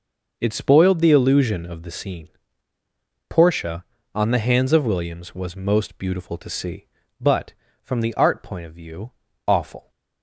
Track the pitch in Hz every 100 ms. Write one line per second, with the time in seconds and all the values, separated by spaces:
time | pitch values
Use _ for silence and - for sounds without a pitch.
0 | _ _ _ _ 117 - - 143 185 175
1 | 165 147 127 143 123 92 85 82 85 -
2 | 104 87 78 _ _ _ _ _ _ _
3 | _ _ _ - 175 - 85 82 - _
4 | _ 107 107 120 110 123 131 156 131 90
5 | 85 85 87 92 90 92 95 107 - -
6 | 95 90 - 85 90 - 90 90 _ _
7 | _ _ 131 110 - _ _ _ _ 123
8 | 113 110 156 - - 92 82 82 82 80
9 | 120 _ _ _ - 95 78 - _ _
10 | _ _